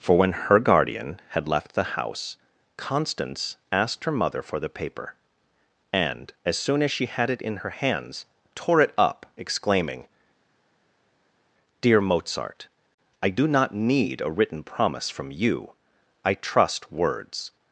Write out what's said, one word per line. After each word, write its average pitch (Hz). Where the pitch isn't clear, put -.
For, 87
when 92
her -
guardian 65
had 78
left 76
the 95
house, -
Constance -
asked 101
her 165
mother 82
for -
the 73
paper, -
and 65
as 85
soon 143
as 143
she -
had 120
it 127
in 110
her 98
hands, 76
tore 170
it 139
up, -
exclaiming: 80
"Dear 113
Mozart, 82
I 98
do 113
not 139
need 107
a 78
written 80
promise 78
from 69
you. 80
I 98
trust -
words." 76